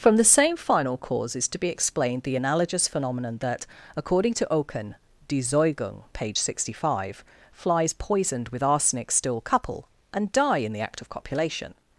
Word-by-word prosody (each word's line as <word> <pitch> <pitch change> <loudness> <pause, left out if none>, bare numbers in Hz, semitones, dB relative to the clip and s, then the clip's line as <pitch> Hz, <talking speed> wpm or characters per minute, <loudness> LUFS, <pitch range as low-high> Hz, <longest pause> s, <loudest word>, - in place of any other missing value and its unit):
From 225 -2 +7
the 230 - +6
same 290 +9 +9
final 130 - +1
cause 120 -1 -5
is 125 - +1
to 185 - -7
be 180 - -1
explained 125 -6 -1
the 135 0 -3
analogous 165 +7 +1
phenomenon 125 -6 -5
that 120 -1 -4 0.3
(according 185 +9 +1
to - - -1
Oken, 120 -9 -3 0.3
Die 140 -2 -1
Zeugung, 140 -6 0
page 105 -2 -3
sixty - - -2
five) - - -3 0.3
flies 165 -2 +1
poisoned 160 - -2
with 125 +1 -9
arsenic 140 -3 +2
still 125 -4 +2
couple, - - -2 0.3
and 200 +1 -3
die 275 0 +3
in 110 0 -3
the 105 - -7
act 110 - -7
of - - -17
copulation. 160 0 -5
145 Hz, 170 wpm, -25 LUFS, 125-180 Hz, 0.3 s, same